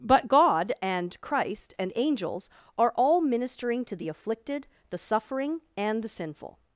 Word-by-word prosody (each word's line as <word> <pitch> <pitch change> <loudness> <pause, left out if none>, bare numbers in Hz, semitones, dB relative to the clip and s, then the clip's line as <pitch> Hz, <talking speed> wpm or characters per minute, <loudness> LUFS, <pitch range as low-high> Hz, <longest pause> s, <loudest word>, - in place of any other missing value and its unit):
but 260 +2 +6
God 265 - +6
and 180 -1 -2
Christ 255 -8 -2
and 190 0 -3
angels 240 - -1 0.3
are 235 +2 +5
all 305 +8 +5
ministering 250 -3 -1
to 205 - -8
the 175 - -7
afflicted, 225 - -6 0.2
the 180 - -6
suffering, 265 - -2 0.2
and 215 +2 -1
the - - -5
sinful. 165 -8 -9
230 Hz, 150 wpm, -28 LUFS, 190-270 Hz, 0.3 s, but